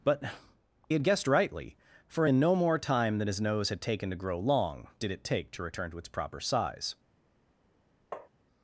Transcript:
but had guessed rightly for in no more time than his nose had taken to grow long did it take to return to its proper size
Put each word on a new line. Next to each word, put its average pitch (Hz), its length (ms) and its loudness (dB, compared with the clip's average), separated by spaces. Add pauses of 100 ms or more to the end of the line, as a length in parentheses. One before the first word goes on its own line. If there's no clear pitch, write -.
but 139 200 2 (680)
had 151 100 2
guessed 185 240 2
rightly 131 500 0 (300)
for 165 180 0
in 135 160 6
no 170 160 6
more 170 240 2
time 117 400 2
than 104 80 0
his 101 140 -2
nose 107 280 0
had 95 120 -4
taken 104 300 -2
to 92 60 -4
grow 90 220 -4
long 92 480 0 (140)
did 104 100 -2
it 90 140 -8
take 95 260 -2
to - 120 -10
return 87 280 -6
to 82 80 -10
its 82 100 -14
proper 71 300 -6
size - 560 -4 (1700)